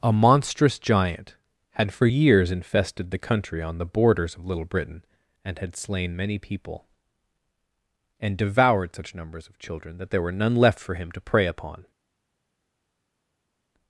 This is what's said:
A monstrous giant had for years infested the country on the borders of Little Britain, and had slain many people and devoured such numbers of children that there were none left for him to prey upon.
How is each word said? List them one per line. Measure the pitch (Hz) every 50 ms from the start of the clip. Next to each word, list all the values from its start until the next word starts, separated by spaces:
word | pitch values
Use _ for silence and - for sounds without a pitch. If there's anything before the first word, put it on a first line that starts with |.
| -
A | 120
monstrous | 110 107 110 120 135 143 139 - - - 151 139 - -
giant | - - 113 98 92 90 82 - - - - _ _ _ _ _ _ _
had | _ - 110 98 -
for | - 127
years | 117 123 143 156 143 110 95 90 87 92
infested | 90 - - - 107 95 - - - 92 90
the | 92 92
country | - - 120 107 98 - 82 80
on | 80 80 82 82
the | 87
borders | 87 - 110 117 117 104 - 85 82 -
of | 92 85
Little | 92 92 82 82
Britain, | - - 92 - - 76 85 _ _ _ _ _ _ _ _ _
and | 98 90 -
had | 98 90 -
slain | - - - 101 92 90 87 87
many | 87 98 104 104 98
people | - - 101 92 _ 85 80 - _ _ _ _ _ _ _ _ _ _ _ _ _ _ _ _ _ _ _ _ _ _ _ _ _ _ _ _
and | 113 104 98
devoured | 90 107 101 101 120 127 127 113 98 90 87 -
such | - - - -
numbers | 90 82 80 80 82 -
of | _ _ _
children | - - 85 78 - 82 82
that | 87 92 -
there | - 95 85
were | 87 90
none | 95 107 113 120
left | 120 123 117 107 -
for | - - 90
him | 85 87 82 -
to | 98
prey | _ - - 110 95
upon. | 87 82 - - 78 80 82 - _ _ _ _ _ _ _ _ _ _ _ _ _ _ _ _ _ _ _ _ _ _ _ _ _ _ _ _ _ _ _ _ _ _ _ _ _ _ _ _